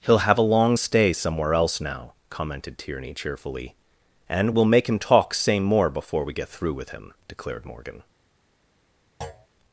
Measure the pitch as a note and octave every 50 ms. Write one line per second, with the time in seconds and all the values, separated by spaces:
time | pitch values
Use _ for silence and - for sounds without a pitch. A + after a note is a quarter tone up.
0 | - - A#2 G#2 F#2+ G#2+ G2+ A#2+ A2+ G#2+ A2 A2+ A2+ A#2 A#2+ A2+ - - - A2+
1 | A2 F#2+ E2 - - E2+ E2 D#2 D2+ D2+ E2 E2 E2+ E2 - - D#2+ C#2+ C2+ B1+
2 | B1 B1 _ _ _ _ - - D#2 D2+ C#2+ D2 - - B1+ - - - C#2+ C2
3 | C2 C2 C#2 - - D2+ C#2 - - D2 C2 B1+ B1+ B1+ - _ _ _ _ _
4 | _ _ _ _ _ _ - F2+ G#2 A#2 A2+ A2+ A2 A2 A2+ B2 - - A2+ G2+
5 | - - B2+ A2 F#2 - - - - - G#2+ G2+ G2 G2 G#2+ G#2+ F#2 D#2 C2+ D2
6 | - - - D#2 C#2+ C#2+ C2+ - D#2+ - - - F2 E2 D2 C2 - - - G#1+
7 | G1+ G1+ - _ _ - - - - - B1 - - B1 A#1 A1+ - - - -
8 | - _ _ _ _ _ _ _ _ _ _ _ _ _ _ _ _ _ _ _
9 | _ _ _ _ - - - _ _ _ _ _ _ _